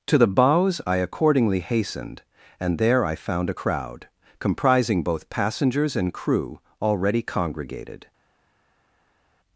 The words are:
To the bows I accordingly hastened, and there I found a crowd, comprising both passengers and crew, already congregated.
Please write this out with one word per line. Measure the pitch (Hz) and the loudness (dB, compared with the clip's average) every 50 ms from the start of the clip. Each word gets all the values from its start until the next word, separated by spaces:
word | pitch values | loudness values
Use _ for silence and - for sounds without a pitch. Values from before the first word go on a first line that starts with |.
| _ | _
To | - 165 | 2 6
the | 131 120 | 6 6
bows | 101 95 98 123 135 151 175 185 196 175 - - | 6 6 4 4 6 4 4 2 0 -2 -4 -2
I | - 92 | 0 0
accordingly | 92 92 - - - 160 156 143 135 117 107 95 92 | 0 0 -2 -2 0 2 2 4 4 4 2 2 0
hastened, | 85 - 120 113 101 - - 65 58 57 57 - _ _ _ _ - - _ _ | -2 -2 -2 -2 -2 -2 -6 -10 -10 -10 -12 -16 _ _ _ _ -20 -20 _ _
and | 92 90 87 | -2 -2 0
there | 76 110 117 123 127 107 | 2 2 2 2 2 2
I | 80 80 | 0 -4
found | - - - 92 87 87 85 | -6 -4 -4 -2 -2 -2 -2
a | 92 | -4
crowd, | - - 104 85 71 65 60 62 - - _ _ _ _ _ _ _ | -4 -2 -2 -2 -2 -4 -8 -12 -16 -18 _ _ _ _ _ _ _
comprising | - 107 87 - - 135 127 127 120 120 107 87 76 | -2 -2 -2 2 2 2 2 2 2 2 0 0 0
both | 87 82 78 - _ | 0 -2 -4 -6 _
passengers | - 120 101 107 - - 147 131 120 143 151 151 - | -4 -2 -2 -2 -2 0 0 0 0 0 -2 -2 -2
and | 120 92 92 - | -2 -2 -2 -4
crew, | - - 160 135 92 69 62 73 - _ _ _ _ | -4 -2 0 0 0 0 -4 -10 -14 _ _ _ _
already | 107 107 107 92 92 101 107 117 113 | 0 0 0 2 0 0 0 0 -2
congregated. | - - 101 87 80 67 78 71 62 65 60 55 55 53 52 - _ _ _ _ _ _ _ _ _ _ _ _ _ _ _ _ _ _ _ _ _ _ _ _ _ _ _ _ _ _ | -2 -2 -2 -2 -2 -4 -6 -8 -8 -8 -10 -10 -12 -14 -16 -18 _ _ _ _ _ _ _ _ _ _ _ _ _ _ _ _ _ _ _ _ _ _ _ _ _ _ _ _ _ _